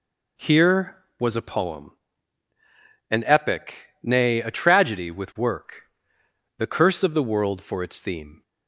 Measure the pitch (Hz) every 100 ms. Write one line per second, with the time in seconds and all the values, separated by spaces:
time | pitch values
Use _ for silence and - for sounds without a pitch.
0 | _ _ _ _ - 151 175 190 180 -
1 | _ _ 120 113 - - 90 73 76 _
2 | _ _ _ _ _ _ _ _ _ _
3 | _ 113 117 151 - 85 - - - _
4 | 120 123 123 117 113 - 170 185 156 95
5 | 87 87 95 - 120 90 - - _ _
6 | _ _ _ _ _ _ 113 - 175 185
7 | 180 151 123 107 101 98 - 95 90 -
8 | - 85 76 78 _ _